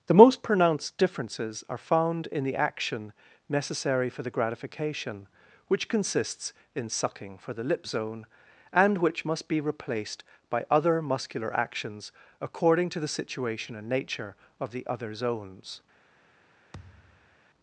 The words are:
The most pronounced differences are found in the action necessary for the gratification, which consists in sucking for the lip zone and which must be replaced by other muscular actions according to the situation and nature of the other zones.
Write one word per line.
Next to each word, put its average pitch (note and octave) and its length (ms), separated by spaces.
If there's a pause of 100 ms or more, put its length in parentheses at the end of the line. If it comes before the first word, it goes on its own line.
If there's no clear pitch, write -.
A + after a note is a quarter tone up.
The E3+ 60
most A#3 280
pronounced F3 560
differences A2+ 720
are B2 80
found E3 500
in - 160
the C3+ 120
action A2 580 (340)
necessary C#3 600
for C3 140
the A#2+ 80
gratification, A#2+ 960 (400)
which G3 200
consists - 680 (220)
in A#2+ 140
sucking G2+ 480
for - 160
the A2+ 100
lip D#3 240
zone A2 380 (480)
and G3+ 240
which E3+ 280
must D#3 220
be D#3 140
replaced C#3 640 (260)
by A#2 200
other D#3+ 320
muscular C3 540
actions G#2+ 560 (280)
according E3 500
to F3 100
the D3+ 80
situation A#2+ 680
and G#2+ 120
nature A#2+ 480 (240)
of B2 120
the B2 160
other A2+ 260
zones. G#2+ 680 (1800)